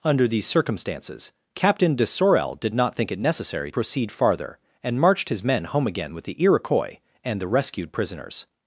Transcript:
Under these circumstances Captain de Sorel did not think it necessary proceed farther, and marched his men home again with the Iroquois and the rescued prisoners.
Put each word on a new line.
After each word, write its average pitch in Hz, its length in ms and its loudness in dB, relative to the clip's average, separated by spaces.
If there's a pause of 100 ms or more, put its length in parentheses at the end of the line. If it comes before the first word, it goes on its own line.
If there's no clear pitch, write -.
Under 139 240 4
these 110 200 0
circumstances 92 840 -2 (220)
Captain 185 420 2
de 120 100 4
Sorel 101 500 2
did 107 180 -4
not 123 220 0
think - 160 -2
it 92 80 -6
necessary 98 520 -2
proceed 104 440 -2
farther, 90 460 0 (240)
and 123 180 -2
marched 190 280 4
his 101 160 -2
men 120 200 0
home 139 220 0
again 85 280 -4
with 82 100 -10
the - 180 -8
Iroquois 156 560 2 (260)
and 107 160 -2
the 90 80 -4
rescued 98 440 -2
prisoners. - 540 -6 (200)